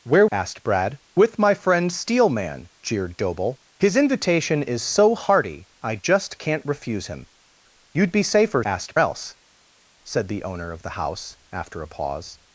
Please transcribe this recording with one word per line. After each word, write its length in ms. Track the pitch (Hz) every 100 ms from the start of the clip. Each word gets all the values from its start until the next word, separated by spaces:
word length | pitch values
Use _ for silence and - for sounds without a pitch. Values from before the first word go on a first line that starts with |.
"Where?" 220 | 117 165 208
asked 320 | 98 90 -
Brad. 360 | 117 95 98 139 _
"With 240 | 170 226 220
my 160 | 208
friend 360 | 196 185 175 175
Steelman," 760 | 175 - 247 220 117 85 67 87 _
jeered 340 | - 104 90 87
Doble. 420 | 98 85 98 139 _ _
"His 180 | 202 202
invitation 640 | 285 262 - 170 - 151
is 220 | 143 120
so 320 | - - 214
hearty 520 | 226 - 196 101 73 - _
I 140 | 120
just 420 | 110 - 190 - -
can't 260 | 156 151
refuse 440 | 147 139 - 104 90
him." 200 | 71 - _ _ _ _ _ _
"You'd 160 | 160 196
be 100 | 208
safer 420 | 190 208 220 127
asked 320 | 107 95 - 156
else," 380 | 151 - - - _ _ _ _ _ _
said 240 | - 127 98
the 160 | 104
owner 280 | 95 90 85
of 100 | 82
the 80 | 82
house 480 | - 76 85 - - _
after 280 | 92 85 85
a 60 | 76
pause. 500 | - 71 73 82 - _